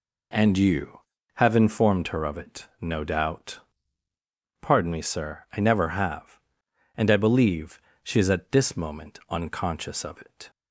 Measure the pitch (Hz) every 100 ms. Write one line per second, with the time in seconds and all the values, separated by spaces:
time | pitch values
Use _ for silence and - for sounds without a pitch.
0 | _ _ _ 110 107 95 98 76 73 -
1 | _ _ _ - 120 113 110 - 110 92
2 | 82 80 76 73 - - - _ 85 80
3 | 76 78 78 78 - - _ _ _ _
4 | _ _ _ _ _ _ - 135 85 82
5 | - 85 76 78 _ - 107 110 82 90
6 | 92 76 - _ _ _ _ _ _ -
7 | 107 104 107 127 113 82 78 - _ _
8 | - 117 95 92 _ 135 135 - 80 76
9 | 76 - _ 85 82 - 98 107 - -
10 | 73 - - _ - _ _